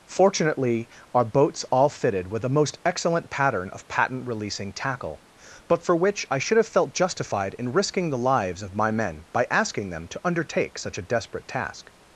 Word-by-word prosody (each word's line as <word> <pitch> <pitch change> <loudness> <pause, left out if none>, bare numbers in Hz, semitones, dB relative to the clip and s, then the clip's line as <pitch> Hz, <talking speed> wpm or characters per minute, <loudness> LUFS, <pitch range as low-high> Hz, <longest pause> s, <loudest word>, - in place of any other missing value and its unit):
Fortunately, 155 - +3 0.2
our 125 0 +6
boats 140 +7 +2
all 130 +3 +7
fitted 95 -9 -1
with 115 +5 -5
a 130 - -1
most 150 +1 +2
excellent 175 -1 +1
pattern 135 -10 +1
of - - -15
patent 125 0 0
releasing 105 -4 -5
tackle, - - -5 0.4
but 170 -1 +3
for 180 - +4
which 200 +5 +2
I 135 - +2
should 220 +12 +2
have 225 -1 +6
felt - - +2
justified 100 - -1
in 120 +1 -5
risking 195 - +1
the 135 - -2
lives 120 -8 +1
of 100 -2 -11
my 110 +1 +2
men 100 -8 -3
by - - +2
asking 100 - +1
them 85 -1 -9
to - - -10
undertake 175 -2 -1
such - - -7
a - - -6
desperate - - -4
task. - - -6
130 Hz, 190 wpm, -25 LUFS, 105-170 Hz, 0.4 s, all